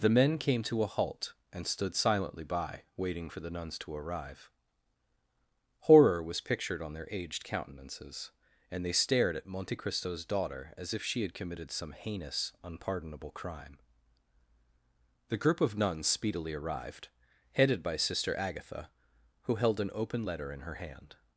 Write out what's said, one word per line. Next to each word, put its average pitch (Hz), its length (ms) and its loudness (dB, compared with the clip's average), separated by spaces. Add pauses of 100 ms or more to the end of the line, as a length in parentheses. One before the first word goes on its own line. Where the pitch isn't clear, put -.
The 107 80 6
men 135 300 6
came 123 240 2
to 113 180 0
a 107 60 2
halt - 480 -2 (180)
and 90 140 -6
stood 95 260 -2
silently 95 500 2
by, 82 380 -2 (160)
waiting 85 320 -2
for 80 140 -8
the 85 80 -6
nuns 82 300 -6
to 78 140 -8
arrive. 73 560 -6 (1300)
Horror 113 440 10
was 82 160 -4
pictured 92 420 -4
on 78 120 -6
their 80 180 -8
aged 87 320 -6
countenances, 69 880 -8 (400)
and 90 140 -4
they 87 80 -2
stared 113 420 4
at - 100 -6
Monte 95 300 -4
Cristo's 87 480 -4
daughter 76 540 -2
as 90 160 -6
if 110 100 -4
she - 180 -2
had 90 120 -2
committed 85 360 -8
some 76 220 -8
heinous, 87 600 -6 (100)
unpardonable 80 680 -6
crime. 71 460 -10 (1500)
The 113 100 -2
group 160 220 2
of 107 180 2
nuns 87 300 2
speedily 82 460 0
arrived, 73 560 -6 (420)
headed 135 320 4
by 82 140 -2
Sister - 400 0
Agatha, 80 540 -6 (500)
who 117 140 0
held 107 260 2
an 98 120 0
open 113 300 -2
letter 76 300 -4
in 71 80 -8
her 73 160 -8
hand. - 400 -12 (220)